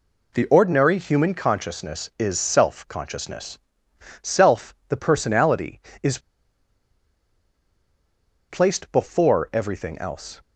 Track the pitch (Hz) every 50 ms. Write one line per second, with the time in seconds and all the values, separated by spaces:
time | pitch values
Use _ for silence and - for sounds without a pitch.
0 | _ _ _ _ _ _ _ 123 113 - 139 170 214 180 160 135 135 156 190 185
1 | - - 147 143 151 190 190 - - 131 107 95 - 90 87 - - 80 78 -
2 | - - _ - 113 101 90 85 - - - 143 110 71 - - - _ - 85
3 | 71 - - 71 - - - - - - - _ _ _ _ _ _ _ _ _
4 | - - - - _ - - - 190 165 120 - - - _ _ _ _ - 131
5 | - - 156 - - 117 107 113 143 165 127 - 87 - - _ _ - - -
6 | - 143 131 - _ _ _ _ _ _ _ _ _ _ _ _ _ _ _ _
7 | _ _ _ _ _ _ _ _ _ _ _ _ _ _ _ _ _ _ _ _
8 | _ _ _ _ _ _ _ _ _ _ - - 180 196 180 - - _ - 131
9 | - - - - 170 151 110 85 76 - - 113 104 104 95 - - 85 82 -
10 | - 90 73 - - - - - _ _ _